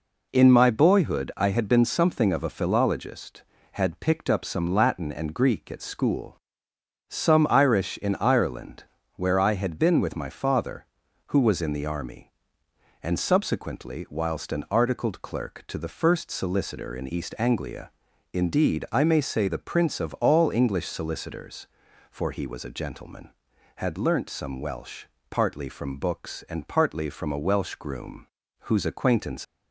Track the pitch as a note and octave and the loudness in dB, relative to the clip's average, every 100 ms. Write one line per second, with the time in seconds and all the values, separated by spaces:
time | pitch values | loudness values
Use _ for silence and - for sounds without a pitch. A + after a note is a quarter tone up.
0 | _ _ _ B2+ B2+ B2 B2 A2+ D#3+ G3+ | _ _ _ 6 8 10 8 6 6 6
1 | A#2 D2 C2 - G2+ G2+ G#2+ A#2+ A#2+ - | 2 -2 -2 -2 0 0 4 4 4 2
2 | F3 - G#2 D#2+ D2+ - F2+ A2 B2+ C#2+ | 0 2 2 2 -2 -2 0 2 2 0
3 | - - - - _ _ _ - F#2 E2 | -6 -12 -18 -20 _ _ _ -2 -2 0
4 | - D#3+ - G#2+ - F#2 E2+ F#2+ B2 - | -2 0 0 -2 -2 -2 0 2 2 0
5 | D#2 C#2+ D#2 D#2 C3 G#2 - - - - | -6 -4 -6 2 2 2 -6 -12 -12 -2
6 | B2 D2 A1 - _ _ _ _ _ _ | 0 0 -6 -16 _ _ _ _ _ _
7 | _ - - D#3 D#3 B2 C#3 G#2+ F#2 - | _ -4 2 4 6 4 4 2 0 -4
8 | G2+ G2 A2 C3 E2 A#1+ G1+ - - _ | -4 0 2 2 2 -2 -12 -16 -20 _
9 | _ - F#2 F#2+ G2+ G2 F#2+ D#2+ E3 E3 | _ -4 2 4 2 0 -4 0 2 4
10 | E2+ D#2+ C#2 - C3+ B2+ C2 G#1 _ _ | 2 -2 -8 -4 0 0 -2 -10 _ _
11 | _ _ _ C#3+ A#2 F2 D#2 D2 D2 D2+ | _ _ _ 2 4 2 0 -2 -2 -4
12 | B1+ A#1 - _ _ _ _ _ _ _ | -6 -12 -20 _ _ _ _ _ _ _
13 | E2 F2 - F#3 - - - C#2 A#1+ C2+ | -2 -2 2 2 2 -4 -4 -8 -10 -10
14 | F2 D2+ E2 D#2+ - D2 - A2 A#2+ A#2+ | -6 -4 -2 -4 -4 -6 0 0 2 0
15 | A#2 F#2 - C#2+ A1+ - - D#2+ D#2+ - | -4 -4 -8 -8 -8 -12 -10 -8 -8 0
16 | E3 F3 - - F2+ F#2+ F2+ C2 A1 B1 | 2 2 -4 -6 -2 -2 -2 -8 -8 -6
17 | C2 E2+ - - A#2+ A2 C2 G#1+ - _ | -4 -4 -6 -2 0 0 -2 -10 -14 _
18 | _ _ _ F2+ F2+ C#3+ D3 D#2 - B2 | _ _ _ 0 2 2 2 2 -2 0
19 | D#3+ D#3+ - - G2 D#2+ - E3+ F3 - | 2 2 0 -2 0 -2 -2 0 0 -2
20 | D#2+ - B2 D#3 D#3 G#2+ B2 F#2 - - | -6 0 2 4 2 2 2 2 -4 -6
21 | D#2+ D#2 - A1+ G1+ - - _ _ _ | -4 -4 -6 -12 -14 -18 -20 _ _ _
22 | _ - D#2+ C#2 C2+ B1 B1+ - D2+ - | _ -4 -4 -2 -6 -6 -10 -8 -8 -8
23 | G#1 G1+ - _ _ _ _ - F#2 E2+ | -14 -14 -18 _ _ _ _ -4 -4 0
24 | C3+ E3+ - - C#2 C2 C#2+ B1+ - - | 0 0 -2 -8 -6 -6 -6 -8 -10 -16
25 | - _ _ - G#2 D#2 C#2 - C#2 C#2 | -18 _ _ -2 -2 -2 -10 -6 -8 -2
26 | F2+ E2 - - - E2 - - D#3 E2 | -2 -4 -10 -14 -8 -8 -2 0 0 -2
27 | D2+ - D#2 D2 D#2+ G2+ F#2 - D2 B1+ | -6 -4 -6 -2 0 0 -2 -8 -8 -8
28 | G#1 G1+ - _ _ _ - G#2+ E2 - | -10 -14 -20 _ _ _ -2 0 0 -2
29 | C3 A#2 - C2 - _ _ | 2 2 0 -10 -12 _ _